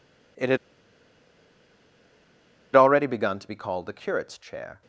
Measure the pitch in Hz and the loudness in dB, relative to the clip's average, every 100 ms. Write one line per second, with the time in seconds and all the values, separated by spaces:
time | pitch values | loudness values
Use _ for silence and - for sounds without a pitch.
0 | _ _ _ - 127 131 _ _ _ _ | _ _ _ -8 -2 -2 _ _ _ _
1 | _ _ _ _ _ _ _ _ _ _ | _ _ _ _ _ _ _ _ _ _
2 | _ _ _ _ _ _ _ 135 135 143 | _ _ _ _ _ _ _ 6 6 4
3 | 143 117 107 98 - 107 104 92 90 - | 0 -2 -4 -4 -10 -12 -8 -8 -10 -12
4 | - 170 - - - - - - | -6 -6 -6 -16 -16 -14 -14 -16